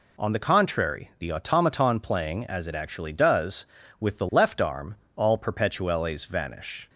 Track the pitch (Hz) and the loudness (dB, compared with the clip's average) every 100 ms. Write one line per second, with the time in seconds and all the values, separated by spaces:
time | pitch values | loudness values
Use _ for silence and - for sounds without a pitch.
0 | _ - 107 107 - 190 190 - 82 71 | _ -4 -2 0 4 4 4 0 -2 -2
1 | - _ 85 78 - 160 170 - 131 113 | -12 _ -6 -6 2 4 4 4 2 2
2 | - 98 78 80 - 92 82 78 76 - | 0 -2 0 -4 -6 -6 -6 -6 -8 -8
3 | 80 76 160 107 80 - - - - _ | -8 2 4 4 0 -6 -10 -18 -20 _
4 | 107 - 90 127 214 - 85 67 76 107 | -4 -2 0 2 2 2 -2 -2 -10 -14
5 | _ - 107 110 - - 104 - 90 82 | _ 0 2 2 0 0 -2 0 -2 0
6 | 82 76 - 90 69 - - - - | 0 -4 -4 -4 -4 -10 -12 -12 -14